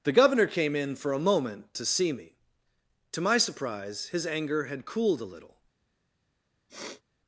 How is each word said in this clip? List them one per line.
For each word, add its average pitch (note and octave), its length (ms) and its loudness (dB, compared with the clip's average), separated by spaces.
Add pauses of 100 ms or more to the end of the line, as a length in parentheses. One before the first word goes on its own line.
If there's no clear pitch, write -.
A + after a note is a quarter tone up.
The D3 80 2
Governor A#3+ 360 6
came D3+ 280 0
in C#3 200 -2
for C#3 180 -2
a C3+ 60 0
moment C#3+ 560 0
to A#2+ 100 -8
see F3 260 0
me. - 220 -10 (760)
To E3 100 -8
my G#3 160 2
surprise G#2+ 720 -4
his E3+ 180 -4
anger D#3 380 -2
had C3+ 220 -8
cooled G#3 360 0
a G#2 80 -8
little. E2 320 -20 (1700)